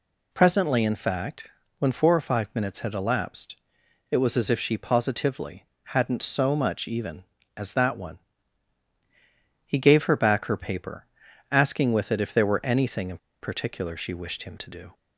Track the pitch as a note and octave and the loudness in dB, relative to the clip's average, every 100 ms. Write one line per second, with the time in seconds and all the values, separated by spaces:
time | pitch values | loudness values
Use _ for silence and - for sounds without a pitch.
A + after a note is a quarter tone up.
0 | _ _ _ - F3+ G3+ E3+ B2 A2 G#2+ | _ _ _ 4 4 4 2 2 2 0
1 | A2 F#2 G#2 - - _ _ _ C3+ - | -2 -2 -6 -10 -20 _ _ _ -2 2
2 | D#3+ E3+ - A#2+ G#2 A2+ G2+ - A2+ G2+ | 2 2 0 -2 -2 -4 -4 -4 -4 -4
3 | G2 A#2+ F2+ - - - _ _ _ _ | -2 -2 -2 -6 -8 -12 _ _ _ _
4 | _ C3+ B2+ B2+ A2 A#2 - A2 - A#2+ | _ 0 2 2 2 0 -2 -6 0 0
5 | A#2 B2 C#3 B2+ D2 F2+ _ _ - C3+ | 2 -2 -2 -4 -12 -12 _ _ -2 -2
6 | B2 A#2 - - C3+ D3+ A#2 - - A#2 | 0 0 0 2 2 2 0 -2 -6 -6
7 | G#2 D#2+ - _ _ - G#2 - B2+ G#2 | -6 -12 -18 _ _ -6 -2 2 0 -2
8 | F2 D#2+ _ _ _ _ _ _ _ _ | -10 -12 _ _ _ _ _ _ _ _
9 | _ _ _ _ _ _ _ C#3 C#3+ D3+ | _ _ _ _ _ _ _ 4 6 6
10 | - D3 A2+ G#2 - G#2 - F#2 - - | 4 2 4 2 0 -4 -2 -6 -8 -14
11 | _ _ - - _ C#3 C#3 - C3 A2 | _ _ -20 -20 _ 2 2 2 2 0
12 | - G2+ G2+ - G2+ G2+ C3+ B2 C3 - | 0 -2 2 2 2 0 0 0 0 -4
13 | F#2 F2 _ _ - - B2 - F2 E2 | -8 -10 _ _ -8 -6 -6 -6 -6 -6
14 | - F2 E2+ - - F#2 - F2+ F2 _ | -8 -8 -8 -10 -12 -14 -14 -14 -18 _
15 | _ | _